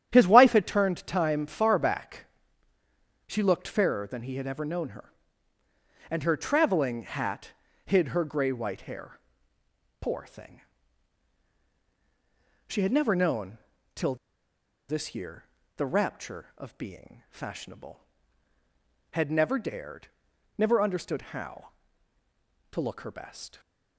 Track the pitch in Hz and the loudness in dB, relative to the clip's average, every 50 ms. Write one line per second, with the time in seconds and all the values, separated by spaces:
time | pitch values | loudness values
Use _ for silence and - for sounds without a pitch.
0 | _ _ - 247 202 180 196 240 269 - - 220 - - - 208 196 190 175 - | _ _ 8 8 8 10 10 10 10 10 8 4 2 4 0 2 2 2 0 -4
1 | - - - 190 165 156 151 151 151 147 - - 220 220 220 165 135 123 92 - | -6 -4 0 0 2 2 0 -2 -2 -6 -2 0 2 4 4 4 2 0 0 -2
2 | - - - - - _ _ _ _ _ _ _ _ _ _ _ _ _ _ _ | -8 -14 -20 -20 -20 _ _ _ _ _ _ _ _ _ _ _ _ _ _ _
3 | _ _ _ _ _ - - 214 202 190 175 - - - - 214 196 165 120 101 | _ _ _ _ _ -6 -4 0 4 2 2 2 0 -4 0 2 2 2 0 -2
4 | 104 101 - 120 117 135 127 131 131 135 135 143 151 147 170 180 165 127 98 - | -4 -6 -8 -8 -8 -6 -8 -6 -6 -6 -6 -6 -6 -4 -4 -4 -6 -6 -10 -14
5 | - - _ _ _ _ _ _ _ _ _ _ _ _ _ _ _ _ _ _ | -18 -20 _ _ _ _ _ _ _ _ _ _ _ _ _ _ _ _ _ _
6 | - - 165 165 131 170 160 156 - - 285 302 330 233 190 160 139 127 120 117 | -10 -6 -6 -2 0 0 0 0 0 0 2 2 4 4 2 2 2 0 -2 -6
7 | 104 - - 143 123 101 101 - - - - _ _ _ _ _ _ - 190 185 | -8 -8 -6 -4 -4 -4 -4 -6 -12 -20 -20 _ _ _ _ _ _ 2 2 2
8 | 160 131 117 175 165 147 - 147 135 135 131 117 117 104 98 - - - 113 - | 2 2 -2 -2 -4 -2 -2 -2 0 0 -2 -2 -4 -6 -6 -8 -10 -12 -12 -12
9 | 92 - - _ _ _ _ _ _ _ _ _ _ _ _ _ _ _ _ _ | -12 -16 -20 _ _ _ _ _ _ _ _ _ _ _ _ _ _ _ _ _
10 | - 254 - 73 - - - - - - 123 - - _ _ _ _ _ _ _ | -6 -6 -6 -6 -8 -14 -18 -18 -18 -18 -20 -20 -20 _ _ _ _ _ _ _
11 | _ _ _ _ _ _ _ _ _ _ _ _ _ _ _ _ _ _ _ _ | _ _ _ _ _ _ _ _ _ _ _ _ _ _ _ _ _ _ _ _
12 | _ _ _ _ _ _ _ _ _ _ _ _ _ _ - 214 185 196 233 294 | _ _ _ _ _ _ _ _ _ _ _ _ _ _ -2 0 0 2 2 2
13 | 294 247 190 175 180 170 131 110 98 92 107 - _ _ _ _ _ _ _ - | 2 2 2 2 2 2 0 -2 -6 -8 -14 -18 _ _ _ _ _ _ _ -4
14 | 180 147 131 127 _ _ _ _ _ _ _ _ _ _ _ _ _ - 151 151 | -2 -2 -2 -4 _ _ _ _ _ _ _ _ _ _ _ _ _ -6 -6 -6
15 | - - - 110 90 82 82 - - _ _ _ _ _ _ - 147 131 151 202 | -6 -8 -10 -10 -10 -10 -14 -18 -20 _ _ _ _ _ _ -6 -4 0 0 0
16 | 196 131 - - - - 98 85 - - _ - - 120 _ _ 139 95 87 - | 0 0 -4 -10 -14 -12 -12 -12 -14 -16 _ -16 -16 -16 _ _ -10 -10 -10 -16
17 | - - - 123 _ _ - - 143 107 101 - - - 90 - - 71 - - | -18 -20 -20 -20 _ _ -14 -12 -10 -10 -10 -12 -14 -16 -16 -16 -16 -16 -18 -20
18 | _ _ _ _ _ _ _ _ _ _ _ _ _ _ _ _ _ _ _ _ | _ _ _ _ _ _ _ _ _ _ _ _ _ _ _ _ _ _ _ _
19 | _ _ - 170 156 143 156 156 156 156 262 254 190 - 110 95 73 73 76 - | _ _ -4 -4 -2 0 2 2 2 2 0 -4 -4 -6 -8 -8 -10 -12 -14 -16
20 | - - _ _ _ _ _ _ _ _ _ - 208 208 240 220 208 208 180 170 | -18 -20 _ _ _ _ _ _ _ _ _ -2 2 2 4 2 2 0 -2 -4
21 | - - 160 127 - - - 135 87 - - - - - _ _ _ _ _ _ | -4 -6 -6 -6 -6 -10 -10 -10 -10 -10 -12 -16 -20 -20 _ _ _ _ _ _
22 | _ _ _ _ _ _ _ _ _ _ _ _ _ _ - 175 143 113 - - | _ _ _ _ _ _ _ _ _ _ _ _ _ _ -6 -4 -4 -4 -6 -8
23 | - 110 - - - - - - - - - - _ _ _ _ _ _ _ | -14 -12 -12 -12 -16 -16 -16 -18 -18 -18 -20 -20 _ _ _ _ _ _ _